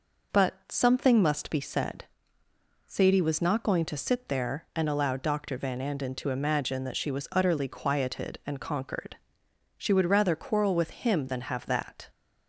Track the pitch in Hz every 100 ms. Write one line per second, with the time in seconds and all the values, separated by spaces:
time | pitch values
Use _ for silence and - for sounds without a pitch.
0 | _ _ _ 202 190 - - - 240 254
1 | 262 233 165 147 - 147 - - 131 -
2 | - _ _ _ _ _ _ _ _ -
3 | 190 190 160 156 170 220 - 180 160 143
4 | - 247 - 135 123 147 _ - 156 147
5 | 143 131 156 147 - 127 135 123 139 139
6 | 131 131 143 131 147 151 127 131 131 -
7 | 151 135 - 185 185 156 139 - 143 143
8 | 127 - - - - 139 - 143 135 -
9 | - - _ _ _ _ _ _ - 190
10 | 175 202 190 160 - 208 208 170 165 -
11 | 247 180 131 127 120 123 - 127 - -
12 | - _ _ _